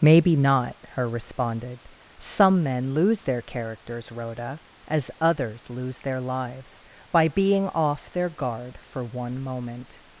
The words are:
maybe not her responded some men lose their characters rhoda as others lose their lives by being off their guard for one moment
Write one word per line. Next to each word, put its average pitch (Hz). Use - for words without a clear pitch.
maybe 160
not 135
her 123
responded 117
some 190
men 131
lose 202
their 123
characters 117
rhoda 117
as 151
others 139
lose 127
their 131
lives 127
by 165
being 196
off 147
their 180
guard 127
for -
one 123
moment 123